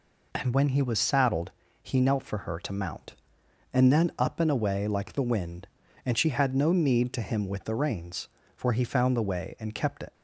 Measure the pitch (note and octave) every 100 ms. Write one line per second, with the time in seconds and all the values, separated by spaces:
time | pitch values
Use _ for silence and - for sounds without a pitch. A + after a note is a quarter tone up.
0 | _ _ _ - B2+ B2+ C#3+ C3+ B2+ A2
1 | - C#3 B2+ E2+ E2 _ _ _ - C3
2 | B2+ C#3 - G2+ - E2+ - G2 F#2 -
3 | - - _ _ _ _ _ C3 B2+ D3
4 | F3 - B2 - D#3+ C3+ G#2 G2 G#2 G2+
5 | G2 - A#2+ A2+ E2+ F2 - _ _ -
6 | - A#2+ D#3+ B2 C3+ C3+ D3+ F3+ D3 A#2+
7 | B2+ - G2+ A2 G2 G2 - A2+ D3 G2
8 | E2+ - - _ _ _ B2 A2+ A#2+ B2+
9 | B2+ B2 G2+ F2+ F2 - A2 - D3 -
10 | - _